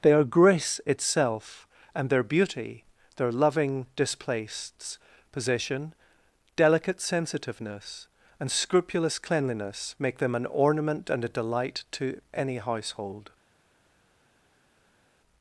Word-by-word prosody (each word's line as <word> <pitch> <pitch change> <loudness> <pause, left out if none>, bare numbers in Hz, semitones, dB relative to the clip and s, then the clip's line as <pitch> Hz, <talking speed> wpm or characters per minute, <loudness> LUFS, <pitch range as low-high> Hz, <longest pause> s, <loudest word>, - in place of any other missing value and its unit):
They 150 - +9
are 150 0 +7
grace 170 +4 +6
itself, 130 -5 0 0.3
and 135 -2 -3
their 130 -2 +4
beauty, 125 - -1 0.3
their 125 -3 0
loving 140 0 +2
displaced 125 -6 -4 0.3
position, 135 +5 -2 0.6
delicate 165 +4 +4
sensitiveness, 125 - -5 0.3
and 135 - -5
scrupulous 175 +2 +2
cleanliness 120 - -3
make 130 -4 -2
them 130 -4 0
an 120 0 -2
ornament 150 +2 +1
and 120 - -1
a 120 - -2
delight 120 +2 -3
to 130 -1 -5
any 130 -2 -3
household. 105 -3 -6
135 Hz, 100 wpm, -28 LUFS, 120-155 Hz, 0.6 s, They